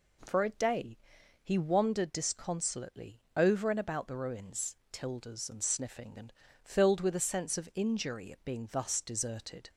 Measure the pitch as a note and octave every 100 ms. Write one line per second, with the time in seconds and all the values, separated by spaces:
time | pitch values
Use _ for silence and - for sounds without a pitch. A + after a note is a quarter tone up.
0 | _ _ - F#3 G#3 - A3+ A#3+ A2+ A2+
1 | - - - _ - F#3+ D#3 F#3 A3 G#3
2 | E3+ - - - - E3+ - - B2 -
3 | A2 A2 _ - F3+ G#3 A3 G#3+ G#3 D#3
4 | - B2+ C3 A2+ G2 - - - _ -
5 | C3 B2 A#2 A2+ - A2+ - - B2+ -
6 | A2+ G#2+ A#2 - - - - - G3 F#3+
7 | F#3 F3 - F#3+ F3 - E3 - G#3+ A3
8 | D3 A#2 F#2+ - - A#2+ A2+ C3+ A#2+ -
9 | - A2+ A#2+ A2 - A#2+ -